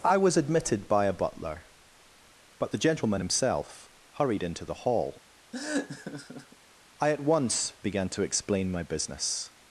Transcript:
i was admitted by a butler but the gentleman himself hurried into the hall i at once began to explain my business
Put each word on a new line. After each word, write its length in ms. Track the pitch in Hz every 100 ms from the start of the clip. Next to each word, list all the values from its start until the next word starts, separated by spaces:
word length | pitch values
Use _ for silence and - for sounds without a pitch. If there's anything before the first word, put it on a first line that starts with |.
i 140 | 175 196
was 180 | 190
admitted 520 | 170 143 160 - 104 95
by 180 | 104
a 80 | 101
butler 540 | 90 92 - 82 78 - - - - - - - - - -
but 140 | -
the 80 | 107
gentleman 420 | 156 156 117 98
himself 720 | 92 - 131 82 - - - - - -
hurried 240 | 143 101
into 200 | 87 80
the 220 | 80 78
hall 320 | 127 113 69 - - - - 254 302 294 - - - 143 - - - - - - - -
i 120 | 151
at 100 | 147
once 540 | 143 160 120 - - -
began 260 | 107 95 92
to 140 | -
explain 480 | 95 - - 98 92
my 100 | 90
business 720 | 82 78 - 71 - - - - -